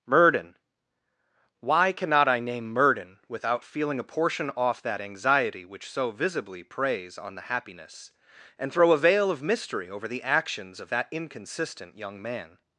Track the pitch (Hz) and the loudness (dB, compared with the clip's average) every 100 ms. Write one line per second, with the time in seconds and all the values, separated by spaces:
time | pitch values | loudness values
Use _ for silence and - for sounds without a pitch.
0 | - 143 170 127 87 _ _ _ _ _ | 4 6 6 4 -6 _ _ _ _ _
1 | _ _ _ _ _ _ 117 156 190 185 | _ _ _ _ _ _ 2 4 4 2
2 | 175 147 139 123 120 123 113 117 139 110 | 4 6 6 4 0 -6 -4 4 4 4
3 | 90 95 _ 113 117 120 - 151 151 135 | -4 -18 _ -6 -2 -2 -2 -6 -4 -4
4 | - - 165 - 143 123 123 117 120 101 | -6 -2 -2 -2 -6 0 0 0 -4 -6
5 | 101 98 123 139 117 98 90 98 - - | -8 -2 2 2 2 -6 -14 -14 -10 -4
6 | 127 107 180 170 98 92 85 - 135 113 | -4 -2 -4 -4 -8 -14 -12 -4 -2 -2
7 | 90 90 101 95 - 123 110 87 78 - | -6 -12 -12 -12 -6 -6 -6 -18 -18 -18
8 | - _ _ - - - 135 160 170 156 | -20 _ _ -20 -20 -10 -4 4 6 8
9 | 165 202 196 147 151 233 - 113 90 101 | 6 4 0 -2 -2 -4 -4 -6 -6 -8
10 | 107 123 127 151 - - 95 92 95 120 | -8 -8 0 0 0 -10 -12 -14 -6 -6
11 | - 160 160 120 98 - 160 - 87 101 | -4 -8 -10 -12 -14 -8 -8 -10 -18 -12
12 | 101 101 110 120 82 90 _ | -12 -10 -10 -10 -12 _ _